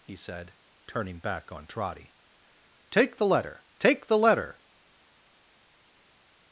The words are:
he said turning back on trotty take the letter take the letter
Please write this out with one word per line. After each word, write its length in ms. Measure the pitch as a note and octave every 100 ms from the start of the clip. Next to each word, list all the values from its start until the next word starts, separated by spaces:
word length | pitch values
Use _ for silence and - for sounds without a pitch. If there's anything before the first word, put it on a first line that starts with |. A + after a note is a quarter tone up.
he 120 | -
said 380 | G2 - F2 E2+ _ _ _ -
turning 320 | A#2+ F#2+ F2
back 320 | G#2 F2 -
on 160 | D#2+ D#2
trotty 480 | A2+ G2 D#2 - _ _ _ _ _ _ _ _
take 280 | G3 C4+ -
the 80 |
letter 400 | G3+ D3+ E2 - _ _
take 300 | A#3+ D4 -
the 100 | A3
letter 440 | A3+ D3+ D2 - _ _ _ _ _ _ _ _ _ _ _ _ _ _ _ _ _ _ _